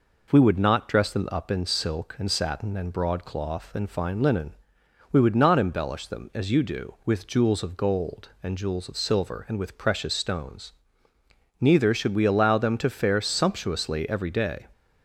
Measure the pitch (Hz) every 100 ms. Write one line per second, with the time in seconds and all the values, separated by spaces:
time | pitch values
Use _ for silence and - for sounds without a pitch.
0 | _ _ _ 143 123 90 104 110 - 107
1 | 101 101 98 90 - 95 90 - 85 80
2 | - - 98 - 85 73 110 98 87 90
3 | 87 87 - 80 76 80 - 107 101 -
4 | 87 101 143 101 73 - _ _ _ _
5 | _ 143 117 113 151 170 92 82 71 69
6 | - 57 - - 98 135 110 69 - -
7 | - 107 - 123 117 104 90 90 101 95
8 | 82 - - _ 92 92 98 90 - -
9 | - 107 92 57 101 107 92 - - 101
10 | - - - 87 67 - - _ _ _
11 | _ _ _ _ _ _ 127 170 110 117
12 | 113 101 104 101 110 110 113 113 131 -
13 | 104 104 - - 175 - - 80 - 78
14 | 78 104 90 113 104 62 - _ _ _